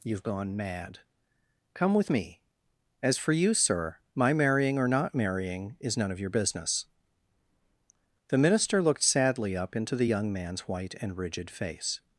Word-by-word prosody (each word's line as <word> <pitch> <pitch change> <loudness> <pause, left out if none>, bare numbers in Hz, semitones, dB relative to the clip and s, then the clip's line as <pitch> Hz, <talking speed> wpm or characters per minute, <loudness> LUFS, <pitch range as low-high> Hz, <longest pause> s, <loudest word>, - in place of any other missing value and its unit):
"You've 110 -4 -5
gone 100 -3 -5
mad. 95 -4 -7 0.7
Come 185 +3 +2
with 205 -1 +3
me. - - -2 0.6
As 130 0 +3
for 155 - +1
you, 185 +7 +3
sir, 85 - +2 0.2
my 125 +1 +4
marrying 135 -2 +3
or 125 -1 +2
not 130 +4 +1
marrying 95 -1 -3
is 120 -5 -2
none 105 -4 -1
of 95 +1 -8
your 100 - -4
business" - - 0 1.4
The 135 - +1
minister 195 +6 +5
looked 155 -3 +2
sadly 125 -8 +3
up 90 +4 -6
into 115 +3 -3
the 125 -1 +2
young 105 -3 0
man's 90 0 -7
white 95 0 -7
and 95 -6 -8
rigid 90 -1 -7
face. - - -5
110 Hz, 160 wpm, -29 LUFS, 95-135 Hz, 1.4 s, minister